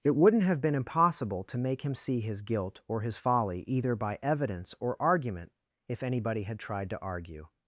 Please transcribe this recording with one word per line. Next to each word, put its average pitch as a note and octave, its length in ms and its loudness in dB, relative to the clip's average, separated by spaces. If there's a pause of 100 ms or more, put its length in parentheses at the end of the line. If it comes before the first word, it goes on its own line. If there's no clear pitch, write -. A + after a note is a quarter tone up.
It C#3+ 120 4
wouldn't G#3+ 260 8
have F3+ 200 2
been D3+ 120 2
impossible C3 680 2
to - 160 -6
make C3 240 -2
him C#3 100 -2
see C3 280 -2
his G#2+ 200 -6
guilt G2+ 460 -2
or A2+ 140 -2
his A2 160 -4
folly G#2+ 480 0
either B2 340 0
by G#2 260 -4
evidence C3 560 -2
or B2 220 -4
argument B2+ 500 0 (380)
if A#2+ 140 -4
anybody A2+ 400 -2
had G#2+ 140 -6
tried G2+ 340 -6
to - 80 -6
argue. E2+ 500 -8 (200)